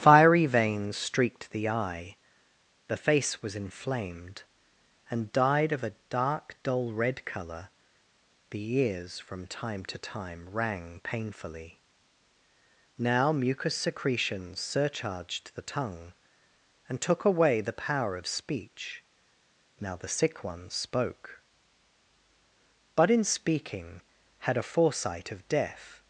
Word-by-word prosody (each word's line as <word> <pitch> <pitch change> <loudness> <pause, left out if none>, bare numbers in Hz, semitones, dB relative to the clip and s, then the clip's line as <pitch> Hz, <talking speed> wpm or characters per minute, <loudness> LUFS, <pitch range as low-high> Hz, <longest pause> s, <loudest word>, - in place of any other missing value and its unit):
Fiery 160 +2 +11
veins 105 -5 +2
streaked 125 -3 0
the 110 0 -2
eye; 95 -4 -4 0.7
the - - -2
face 145 -6 +3
was 110 -2 -6
inflamed, 100 -3 -6 0.7
and 115 -3 -3
dyed 145 +5 +4
of 145 -4 -1
a 110 - -3 0.2
dark 130 +5 -1
dull 125 -3 0
red 115 +4 -1
colour; 85 +1 -8 0.8
the 110 +4 -4
ears 95 -10 -1
from 90 -1 -11
time 100 0 -7
to - - -8
time 85 0 -10
rang 95 -6 -4
painfully. 100 -8 -8 1.1
Now 125 +5 +4
mucous 135 +2 0
secretions 110 - -1
surcharged 125 - -3
the - - -11
tongue, 90 - -6 0.7
and 130 0 -6
took 175 0 +2
away 165 - +6
the 115 +2 -5
power 135 -10 -1
of 90 -2 -7
speech; - - -5 0.8
now 95 -3 -6
the 85 - -5
sick 160 0 +1
one 90 +1 -9
spoke, - - -3 1.5
but 160 +5 +7
in 235 -2 +6
speaking 100 - -1 0.4
had - - 0
a - - -2
foresight 135 - +1
of - - -12
death. - - -2
115 Hz, 115 wpm, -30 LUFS, 95-140 Hz, 1.5 s, Fiery